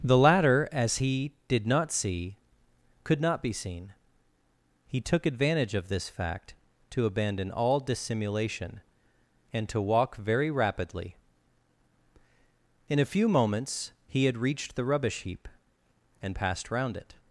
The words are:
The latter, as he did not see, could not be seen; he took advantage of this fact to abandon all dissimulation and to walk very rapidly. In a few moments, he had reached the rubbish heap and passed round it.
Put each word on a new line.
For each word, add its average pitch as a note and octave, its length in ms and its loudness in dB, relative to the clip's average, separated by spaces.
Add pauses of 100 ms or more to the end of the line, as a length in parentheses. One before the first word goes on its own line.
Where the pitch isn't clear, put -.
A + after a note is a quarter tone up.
The B2+ 140 6
latter, D3 540 6
as A#2+ 260 0
he C3+ 380 -2 (160)
did A2+ 180 2
not D3 240 2
see, F#2 460 -4 (640)
could D#3 160 0
not E3 240 -2
be B2 80 -2
seen; F#2 400 -10 (960)
he C3 140 -2
took - 240 0
advantage C#3 480 0
of F#2+ 160 -2
this F#2+ 180 -2
fact F2 460 -6 (380)
to B2 140 0
abandon G2+ 460 -2
all B2+ 300 0
dissimulation G#2+ 960 -4 (720)
and A2 160 -2
to A2 140 -2
walk A2+ 340 2
very A2+ 340 0
rapidly. G2 680 -2 (1700)
In D3 100 2
a C#3 140 2
few G#3+ 160 4
moments, B2 640 0 (160)
he C3+ 160 2
had B2+ 140 2
reached C3 400 -2
the B2 80 -2
rubbish C3+ 380 0
heap - 260 -10 (720)
and G2 160 -6
passed F#2 340 -2
round A#2+ 260 -2
it. - 200 -14 (160)